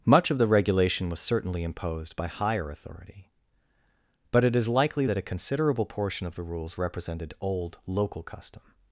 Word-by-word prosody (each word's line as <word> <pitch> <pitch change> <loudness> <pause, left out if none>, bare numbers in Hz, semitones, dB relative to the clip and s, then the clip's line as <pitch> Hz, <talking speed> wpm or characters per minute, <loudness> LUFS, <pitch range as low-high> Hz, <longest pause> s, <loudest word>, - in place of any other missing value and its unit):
Much 175 0 +8
of 140 - 0
the 115 - +6
regulation 95 -4 +4
was 85 -1 -5
certainly 90 -2 -1
imposed 80 -1 -6
by 80 - -4
higher 100 -1 -2
authority; 95 +6 -17 1.0
but 120 0 +6
it 125 -1 +4
is 120 -2 +3
likely 135 +4 +3
that 105 -7 +1
a 95 - -6
considerable 140 - +1
portion 100 -2 -4
of 85 -1 -8
the 90 - -7
rules 85 0 -8
represented 85 -3 -5
old 90 -4 -4
local 95 -3 -2
custom. - - -11
95 Hz, 170 wpm, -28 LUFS, 85-110 Hz, 1.0 s, Much